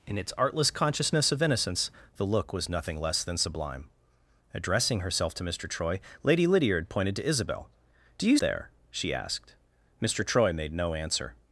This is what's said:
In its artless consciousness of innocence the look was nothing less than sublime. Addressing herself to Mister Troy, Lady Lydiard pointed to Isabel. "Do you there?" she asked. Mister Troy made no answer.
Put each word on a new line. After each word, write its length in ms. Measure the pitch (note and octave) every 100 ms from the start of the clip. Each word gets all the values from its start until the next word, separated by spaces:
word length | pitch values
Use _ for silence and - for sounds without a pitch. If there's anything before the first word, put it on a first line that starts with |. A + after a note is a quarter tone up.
| -
In 100 | G2+
its 160 | F2+ -
artless 340 | C3 D#3 D3
consciousness 600 | - D3+ - D3 D#3 C#3+
of 100 | C#3
innocence 500 | D#3+ A#2 - F2+ - - - -
the 80 |
look 280 | G2 G#2+ -
was 160 | F#2 E2+
nothing 300 | F2 E2+ D#2
less 240 | D#2+ -
than 140 | - F2
sublime. 520 | - D#2 D2 C2+ C#2+ _ _ _ _ _ _
Addressing 480 | - F2 G2+ - A2
herself 320 | F#2 - E2+
to 80 | -
Mister 240 | F2 - E2
Troy, 320 | - E2 F#2+ - -
Lady 240 | C#3 E3+ E3+
Lydiard 420 | F#3+ B2 F2 E2
pointed 260 | G#2 F#2+ G2+
to 80 |
Isabel. 440 | D3 C#3 F#2+ - - _ _ _ - -
"Do 100 | G#3
you 100 | D4
there?" 320 | D2+ G1+ - _ _
she 240 | - F2+
asked. 400 | B1+ G1+ - - - _ _ _ _
Mister 220 | A2+ -
Troy 280 | G2+ B2+ G#2+
made 220 | D#2+ D2+
no 220 | E2 F2 D#2+
answer. 400 | D#2+ - B1 - _